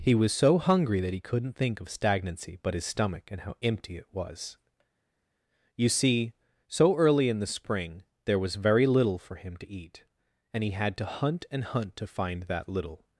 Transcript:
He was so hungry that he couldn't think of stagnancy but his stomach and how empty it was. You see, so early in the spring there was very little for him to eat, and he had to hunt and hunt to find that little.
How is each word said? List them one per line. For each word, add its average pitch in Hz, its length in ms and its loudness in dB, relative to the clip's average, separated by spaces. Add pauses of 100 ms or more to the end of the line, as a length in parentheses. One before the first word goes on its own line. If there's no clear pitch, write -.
He 127 120 6
was 110 180 4
so 151 260 6
hungry 160 440 2
that 92 100 -2
he 95 80 -6
couldn't 120 380 -4
think 120 240 -2
of 95 80 -14
stagnancy 92 720 -2
but 92 100 -2
his 85 140 -4
stomach - 440 -4
and 92 120 -10
how - 200 -12
empty 107 360 -4
it - 160 -16
was. - 420 -8 (1200)
You 120 120 2
see, 120 440 2 (360)
so 170 300 4
early 147 320 4
in 110 100 -2
the 104 80 -2
spring 90 560 -6 (220)
there 101 140 2
was 92 180 -2
very 107 280 6
little 123 320 4
for - 180 -12
him 90 220 -12
to - 120 -14
eat, 90 340 -14 (500)
and 110 80 -2
he 107 100 0
had 101 260 -2
to 107 80 -4
hunt 151 460 -4
and 135 120 -4
hunt 107 320 -4
to 107 120 -8
find 90 360 -6
that 87 240 -6
little. 85 380 -6 (140)